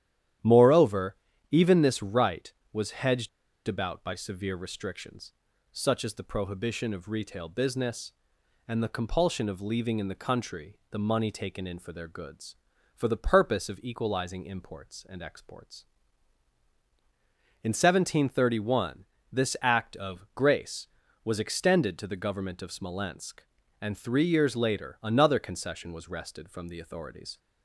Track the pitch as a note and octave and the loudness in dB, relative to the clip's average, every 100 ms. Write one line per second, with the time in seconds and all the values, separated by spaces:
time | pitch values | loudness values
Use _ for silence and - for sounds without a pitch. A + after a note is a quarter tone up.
0 | _ _ _ _ A2 A#2 B2 E3 C3 G2 | _ _ _ _ 8 10 12 10 6 2
1 | F#2+ - _ _ _ D#3+ F3+ F#3 C#3+ - | -4 -8 _ _ _ 4 6 8 6 2
2 | G2 A#2 A2 E2 - _ _ G#2+ G#2 - | 0 2 2 0 -12 _ _ -6 -4 -2
3 | C3+ B2+ A2+ _ _ _ - F#2+ F#2 D#2+ | 0 0 -2 _ _ _ -6 -4 -4 -6
4 | - F2+ - F#2 G2 F#2 F2+ - G2+ - | -8 -8 -8 -6 -6 -6 -10 -8 -10 -10
5 | - - - _ _ _ _ - - B2 | -16 -16 -20 _ _ _ _ -4 -2 0
6 | A2+ - - A2+ G2 G2 A#2 G#2+ A#2+ F#2+ | -4 -10 -6 -4 -4 -4 -4 -4 -6 -6
7 | F#2+ A2 G2+ F#2+ E2+ F#2 C3+ B2 B2 - | -6 -8 -6 -10 -8 -4 -4 -2 -4 -6
8 | - _ _ _ _ _ - A2+ A2 - | -14 _ _ _ _ _ -6 -2 -2 -4
9 | A2 - F3 - G#2+ F#2 G2+ A#2 A#2 A2 | 0 2 2 0 -4 -4 -4 -2 -2 -2
10 | G2 F#2 - B2 - E2+ D#2 - _ G#2+ | -4 -6 -2 -2 -2 -12 -14 -20 _ -6
11 | G#2 A2+ A2 - G2 - F#2 F2 - E2+ | 0 0 -2 -4 -10 -8 -10 -10 -12 -12
12 | E2 F2+ D2+ - - - _ _ _ _ | -12 -12 -14 -14 -20 -20 _ _ _ _
13 | A3+ A3 - F#3+ - G2+ - F#2+ B2 A#2 | -2 0 4 4 4 -2 -4 -10 -10 -4
14 | A2+ F#2+ F2+ F#2 D#2+ F#2+ - D2 - - | -2 -2 -4 -8 -10 -12 -12 -18 -16 -20
15 | - F#2 D#2+ - - - - - _ _ | -16 -14 -14 -14 -20 -20 -20 -20 _ _
16 | _ _ _ _ _ _ _ _ _ _ | _ _ _ _ _ _ _ _ _ _
17 | _ _ _ _ _ _ A2+ A2 F3 F#3+ | _ _ _ _ _ _ -4 4 4 6
18 | F3+ D#3+ C#3 - B2 A#2 G#2 B2+ F2 C2 | 2 2 2 2 2 2 0 0 0 -8
19 | - _ _ B2+ C3 - B2+ A#2 - - | -20 _ _ -2 -2 0 2 2 0 -10
20 | G2 F2+ G2+ - C#3 A#2+ - - - _ | -10 -10 -14 0 2 2 -2 -14 -14 _
21 | _ _ A2+ G#2+ G#2 - F#3 F#3 A2 E2 | _ _ -4 -2 -2 0 4 4 2 -4
22 | G2+ F#2+ G#2 G2 F#2+ F2 F#2 - F#2 F2+ | -8 -4 -4 -4 -6 -8 -12 -10 -8 -6
23 | G2 - - - _ _ _ _ G#2 G2 | -6 -8 -16 -16 _ _ _ _ -8 -6
24 | - C3 E3+ D#3+ D3 A#2 A#2 G2+ C#2 - | 0 2 4 4 2 2 0 0 -6 -10
25 | A2 A#2+ D3+ B2 - F2+ F2+ D#2+ F2 E2 | 0 4 6 4 -2 -8 -8 -8 -10 -12
26 | - E2+ E2 - - - F2 F2 - E2+ | -8 -10 -10 -14 -14 -12 -10 -12 -12 -12
27 | D2 - - - _ _ | -12 -14 -16 -16 _ _